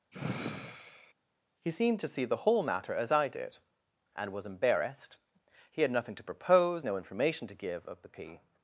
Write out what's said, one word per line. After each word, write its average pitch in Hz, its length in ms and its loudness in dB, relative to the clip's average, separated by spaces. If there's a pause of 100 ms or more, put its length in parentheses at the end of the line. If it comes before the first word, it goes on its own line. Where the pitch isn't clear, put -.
(1600)
He 165 120 -4
seemed 233 280 2
to 156 60 -4
see 135 180 -2
the 113 180 0
whole 220 200 6
matter 98 300 -2
as 113 180 0
I 151 180 4
did, - 280 -8 (580)
and 101 160 -6
was 98 140 -6
embarrassed. 104 720 0 (540)
He 156 100 -4
had 135 100 4
nothing 117 260 0
to - 60 -14
propose, 175 640 4
no 104 140 -2
information 113 500 -2
to 101 80 -12
give 87 320 -6
of 87 140 -12
the - 80 -20
"P. 82 320 -14 (240)